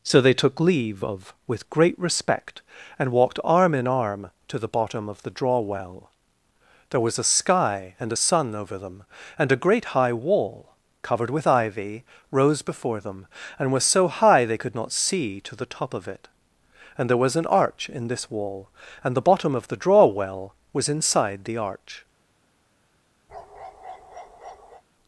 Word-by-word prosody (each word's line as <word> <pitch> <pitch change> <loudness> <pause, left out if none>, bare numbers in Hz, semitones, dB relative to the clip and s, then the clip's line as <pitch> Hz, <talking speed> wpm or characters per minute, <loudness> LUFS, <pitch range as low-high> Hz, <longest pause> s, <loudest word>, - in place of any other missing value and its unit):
So 145 - +6
they 130 -1 +6
took 135 +3 0
leave 130 - +1
of 100 -2 -8
with 115 -5 -7
great 165 +3 +3
respect, 175 -3 -2 0.4
and 135 -3 -2
walked 125 +1 +2
arm 170 -1 +4
in 125 -2 -2
arm 105 -6 -3 0.2
to - - -6
the - - -6
bottom 115 -1 -4
of 105 -2 -12
the - - -9
draw 125 -2 0
well. 95 -4 -9 0.8
There - - 0
was 115 +2 -1
a 125 - -4
sky 100 - +2
and 115 -2 -7
a 115 - -2
sun 145 - +2
over 105 -2 -9
them, 95 0 -15 0.3
and 150 -4 +1
a 135 - +4
great 210 - +2
high 125 -2 +1
wall, 115 - -2 0.3
covered 120 0 -3
with 155 +3 -4
ivy, 110 -1 0 0.3
rose 140 +1 +3
before 115 -6 -6
them, 95 -2 -13 0.3
and 135 -1 -2
was 130 -2 +1
so 185 -2 +5
high 205 - +6
they 115 -1 -3
could 125 +3 -8
not 110 -1 -7
see 105 - -1
to - - -14
the - - -8
top - - -9
of - - -9
it; - - -14 0.7
and 125 -1 -3
there 125 - +4
was 130 +5 +1
an 165 - -1
arch 195 - +1
in 125 -6 -9
this 125 0 -6
wall, 100 -2 -8 0.3
and 135 -1 -2
the 130 - +1
bottom 175 -6 +3
of 120 - -6
the - - -6
draw 200 +3 +7
well 95 -1 -5 0.2
was 140 +1 0
inside 105 -10 0
the 115 0 -6
arch. 110 - -9
125 Hz, 170 wpm, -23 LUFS, 105-145 Hz, 0.8 s, draw